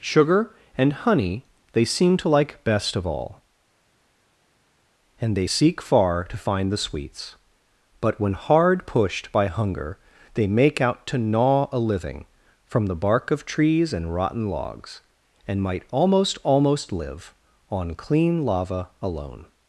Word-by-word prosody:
Sugar 190 +9 +3 0.2
and 135 +3 +3
honey 135 - 0 0.3
they 115 +1 +4
seem 180 - +3
to 180 - -2
like 145 -1 +2
best 105 -2 0
of 100 - -3
all, 75 -7 -7 1.8
and 110 -4 -1
they 95 -1 0
seek 155 - +2
far 85 -1 +3
to 90 - -12
find 95 -3 -2
the 105 - -1
sweets; 80 -8 -7 0.7
but - - -1
when 100 -1 0
hard 170 - +3
pushed - - -1
by 100 -1 +3
hunger 100 -2 -5 0.4
they 110 - +1
make 130 +8 +3
out 120 0 -1
to 140 - -3
gnaw 125 +5 +3
a 125 - -1
living 105 -6 -3 0.4
from 105 - 0
the 90 -3 -4
bark 105 - 0
of 150 -1 -2
trees 160 +1 +2
and 85 -1 -5
rotten 95 +4 -3
logs, - - -9 0.5
and 100 0 -2
might 90 -2 -4
almost 195 +2 +3
almost 140 -1 +2
live 80 -6 -9 0.4
on 85 -3 -5
clean 160 - +1
lava 90 -4 -3
alone. 70 -9 -8
115 Hz, 145 wpm, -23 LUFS, 95-150 Hz, 1.8 s, they